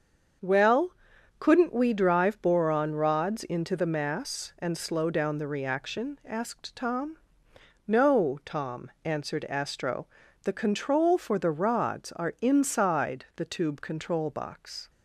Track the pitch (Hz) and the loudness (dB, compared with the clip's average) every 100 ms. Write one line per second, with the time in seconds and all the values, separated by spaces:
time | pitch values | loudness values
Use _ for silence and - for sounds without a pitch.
0 | _ _ _ _ 180 196 214 254 359 _ | _ _ _ _ 2 6 6 4 2 _
1 | _ _ _ _ - 339 339 233 247 208 | _ _ _ _ 4 6 6 2 0 2
2 | 185 175 185 - 175 175 160 151 151 151 | 4 4 2 2 2 4 4 2 0 0
3 | 156 156 175 220 - 170 160 175 170 156 | 2 2 0 -4 -4 -4 -2 -2 0 0
4 | 147 160 277 - - _ 175 165 - 165 | -2 -4 -6 -12 -12 _ -6 -6 -4 -2
5 | 165 165 151 151 147 147 135 135 - - | 0 0 0 -2 -4 -4 -4 -4 -6 -8
6 | 262 285 - 220 233 - - - 240 247 | -8 -10 -8 -8 -8 -12 -18 -8 -4 -4
7 | 294 320 _ _ _ - - _ - 220 | -6 -12 _ _ _ -20 -20 _ 0 4
8 | 285 262 156 143 - 156 131 123 127 _ | 6 4 2 -2 -6 -6 -6 -8 -14 _
9 | 160 151 143 156 - 139 143 - 135 - | -4 -4 -4 -8 -4 -4 -6 -4 -4 -4
10 | - _ - _ - 196 220 208 - 294 | -10 _ -20 _ -6 -2 -2 -2 0 2
11 | 330 349 - 196 170 151 208 233 127 107 | 4 2 0 -2 0 0 0 0 -2 -4
12 | - - 170 - 240 285 277 - 196 156 | -12 -6 -6 -2 2 2 2 2 2 2
13 | 135 135 - - 165 - 160 147 - 160 | -2 -6 -12 -8 -8 -2 -4 -4 -8 -8
14 | - 170 156 - - - - - - _ | -4 -2 -2 -6 -10 -12 -16 -16 -16 _